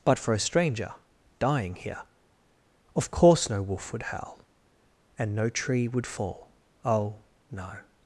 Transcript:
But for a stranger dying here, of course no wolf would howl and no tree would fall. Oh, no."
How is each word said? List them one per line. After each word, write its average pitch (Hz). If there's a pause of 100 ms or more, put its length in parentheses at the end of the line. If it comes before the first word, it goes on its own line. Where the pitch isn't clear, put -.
But -
for -
a 104
stranger 139 (460)
dying 117
here, - (920)
of -
course -
no 101
wolf 95
would 117
howl - (760)
and 107
no 110
tree 123
would 120
fall. - (340)
Oh, 104 (280)
no." 95 (340)